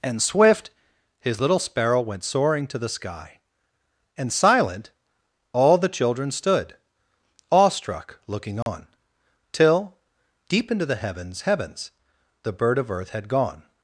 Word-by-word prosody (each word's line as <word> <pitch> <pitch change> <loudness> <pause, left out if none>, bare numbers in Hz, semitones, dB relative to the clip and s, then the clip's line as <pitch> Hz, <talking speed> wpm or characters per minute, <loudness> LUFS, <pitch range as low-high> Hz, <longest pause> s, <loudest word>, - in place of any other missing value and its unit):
And 120 -4 -3
swift, 215 - +5 0.5
His 120 -2 -4
little 160 +8 +2
sparrow 120 -4 0
Went 105 -6 -9
soaring 145 +1 0
to 130 -1 -8
the 115 -1 -5
sky, - - -10 0.8
And - - -5
silent, - - +3 0.6
all 140 +8 +6
the 190 0 0
children 135 -4 -2
Stood, 190 +7 -1 0.8
awestruck, 190 +1 +2
looking 105 +1 -8
on, 115 -2 -8 0.6
Till, 175 +4 +3 0.5
deep 230 +6 0
into 190 -8 -1
the 135 -3 -2
heavens 90 -4 -9
heavens, - - -3 0.5
The - - -5
bird 115 +7 0
of 130 -5 -2
earth 95 0 -7
had 110 -2 -9
gone. 125 -12 -2
130 Hz, 135 wpm, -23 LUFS, 110-175 Hz, 0.8 s, all